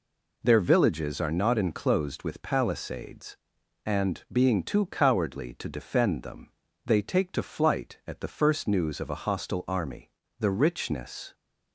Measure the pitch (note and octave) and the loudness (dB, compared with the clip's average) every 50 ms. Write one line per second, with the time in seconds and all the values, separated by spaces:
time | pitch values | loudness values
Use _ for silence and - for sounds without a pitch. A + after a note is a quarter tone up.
0 | _ _ _ _ _ _ _ _ - A#2+ A#2 A2 F2+ G2+ D#3+ F#3+ D#3+ A2+ D#2+ D2+ | _ _ _ _ _ _ _ _ 4 6 6 6 6 6 4 6 6 4 2 0
1 | D#2 D2 C#2+ - F2 D2+ D#2+ F2 G2+ A2+ B2 A#2 F#2+ F2 - - - C3 A#2 F2 | -2 -2 0 -2 -2 0 0 2 2 2 2 2 0 0 -2 -2 0 0 2 2
2 | D2+ C#2+ D2 - - E2 - - - - C#3 C3+ B2+ G2+ E2+ - - - C#2+ B1 | 0 -2 -6 -6 -6 -6 -6 -6 -6 -2 0 0 0 0 -2 -4 -6 -8 -8 -8
3 | A1+ G#1+ A1 A1 - - - _ _ _ _ _ _ _ _ _ _ G#2+ G#2 G2 | -8 -12 -14 -16 -18 -20 -20 _ _ _ _ _ _ _ _ _ _ -2 0 2
4 | G2 G2 E2+ - - _ - B2 B2+ C3 A2+ F#2+ E2 - - G#3 G3+ - - - | 2 0 -2 -4 -10 _ 0 2 4 4 4 2 0 0 0 0 0 0 0 2
5 | D3+ C3+ A#2+ G2 E2+ C#2 B1+ C#2 B1+ A#1+ A#1+ _ - - C#2+ D2 - - - B2 | 2 4 4 2 0 -2 -4 -8 -8 -10 -10 _ -10 -8 -8 -8 -10 -2 0 2
6 | A#2+ G#2+ E2 B1+ - A#1 G#1 - - _ _ _ _ _ _ _ _ - A2+ G#2 | 2 2 0 -2 -4 -10 -12 -12 -18 _ _ _ _ _ _ _ _ 2 2 2
7 | G#2 - - F#3 F#3+ - - C3 A#2 - - - D3+ D#3 G#2+ C#2 A#1 _ - _ | 2 0 0 0 0 0 -4 -4 -4 -4 -4 0 0 0 0 -2 -6 _ -18 _
8 | _ - D#2 _ - D#2+ - - D3+ D3+ D3+ - - G#2 G2+ F#2 E2+ D#2 D2+ - | _ -12 -8 _ -8 -10 -2 2 2 2 2 2 0 0 2 2 2 0 -2 -4
9 | - C#2 D2+ - - G#2+ G2+ F#2+ - - - F2+ - - F#2 F#2 E2+ C#2+ B1 A1 | -4 -4 -6 -4 -2 -2 -2 -2 -2 -4 -4 -4 -2 -2 -2 -2 -2 -4 -8 -12
10 | - _ _ _ _ _ _ _ A2 G2+ F#2+ G2+ C3+ F3 E3+ - - - D#2 B1+ | -16 _ _ _ _ _ _ _ 0 0 2 2 2 0 0 -2 -4 -4 -4 -4
11 | A#1+ - - - - - _ _ _ _ _ _ _ _ | -4 -10 -14 -14 -16 -16 _ _ _ _ _ _ _ _